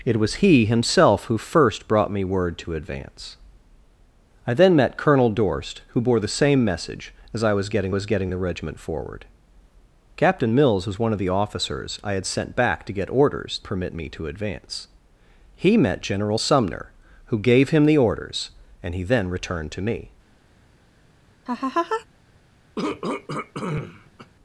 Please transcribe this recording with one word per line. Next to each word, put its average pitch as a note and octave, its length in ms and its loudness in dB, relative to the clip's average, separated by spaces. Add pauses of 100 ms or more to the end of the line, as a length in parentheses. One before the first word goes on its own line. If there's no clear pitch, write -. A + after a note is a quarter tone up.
It A2+ 140 0
was G#2+ 180 0
he D3+ 300 6
himself A#2 600 4
who A2+ 120 -2
first - 500 0
brought G#2+ 240 2
me G2 120 -4
word F2+ 360 -2
to E2 160 -8
advance. - 640 -12 (1080)
I A#2+ 80 0
then F3+ 200 6
met B2+ 220 4
Colonel C3 340 4
Dorst F#2 580 -2
who C3 120 0
bore A#2 180 2
the G#2 80 -2
same C#3 380 2
message - 480 -6 (200)
as A2 100 -2
I G#2+ 100 2
was G2+ 160 -2
getting G2 240 -2
was G2 160 -2
getting G2 240 0
the F2+ 80 -4
regiment F2 420 -6
forward. C2 460 -8 (920)
Captain C#3 380 2
Mills A#2 320 4
was F#2+ 140 -6
one A2+ 140 0
of G2 60 -4
the F#2+ 100 -2
officers F2+ 760 -4
I G2+ 100 -4
had F#2+ 120 -4
sent - 300 -6
back A#2 300 0
to G#2+ 80 -10
get F#2+ 160 -4
orders B2 540 0
permit F2+ 300 -6
me D#2 160 -8
to D#2+ 180 -10
advance; F#2+ 600 -10 (680)
he G3+ 220 2
met A2 240 2
General G#2 400 -2
Sumner, A#2 540 0 (340)
who A#2 120 -2
gave B2 300 6
him D3+ 160 4
the D3+ 140 6
orders, - 500 -2 (340)
and F2 120 -6
he F#2 80 -4
then F#2+ 260 0
returned F2 440 -6
to F#2+ 100 -8
me. G2+ 300 -6 (4000)